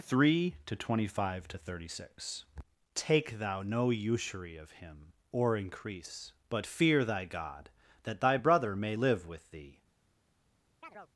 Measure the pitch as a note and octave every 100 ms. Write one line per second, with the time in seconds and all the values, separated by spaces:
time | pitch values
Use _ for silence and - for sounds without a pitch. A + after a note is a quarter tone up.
0 | - C3 D3 E3 F3 - - A2 - A2+
1 | G#2 - G2 F#2 F2+ F#2 - F2 E2+ -
2 | F2+ - - - - - - _ _ -
3 | - D#3 - A2 G#2 F#2+ G2 A#2 B2 A2+
4 | G#2+ A#2 - G2 F2 D#2+ D#2 - E2+ D2+
5 | D#2 _ _ B2 A#2+ A2 F#2+ - A2 F#2
6 | - - - _ _ A2+ - - E3 D3
7 | A2+ G2+ F2+ E2+ D#2 C#2+ - _ _ _
8 | - G#2+ B2+ C3+ C3 E3+ A2 G2 G#2+ A2
9 | C3 G#2 E2+ E2 _ D#2+ C#2+ C2+ _ _
10 | _ _ _ _ _ _ _ _ D#4+ G#3+
11 | F3